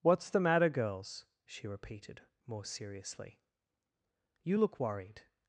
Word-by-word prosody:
"What's 175 +2 +5
the 205 - +5
matter, 170 -1 +7
girls?" 110 - -4 0.2
she - - -11
repeated 100 +1 -13 0.2
more 105 -4 -9
seriously. 100 -2 -9 1.0
"You 190 +5 +1
look 215 -8 +3
worried." 105 -4 -5
110 Hz, 120 wpm, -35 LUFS, 100-170 Hz, 1.0 s, matter